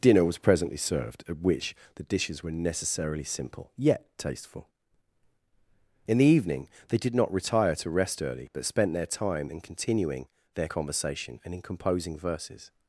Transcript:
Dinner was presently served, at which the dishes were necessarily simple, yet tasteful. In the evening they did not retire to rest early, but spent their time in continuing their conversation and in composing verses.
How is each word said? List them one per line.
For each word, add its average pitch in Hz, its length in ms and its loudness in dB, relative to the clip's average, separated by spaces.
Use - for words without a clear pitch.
Dinner 101 240 8
was 85 140 -2
presently 87 380 4
served, - 520 -4
at 82 80 -6
which 85 380 0
the - 80 -12
dishes 85 400 -4
were 82 100 -6
necessarily 80 720 -4
simple, - 520 -10
yet 135 300 0
tasteful. - 500 -10
In 113 120 4
the 131 60 8
evening 90 460 4
they 113 100 0
did 120 180 0
not 120 160 4
retire 95 440 2
to - 140 -8
rest 90 320 0
early, 65 300 -6
but 64 120 -8
spent 98 300 0
their 85 140 -2
time 80 420 -4
in 80 100 -10
continuing 82 680 -2
their 82 140 -4
conversation 73 800 -6
and 87 100 -8
in 90 60 -10
composing 87 560 -2
verses. 85 540 -8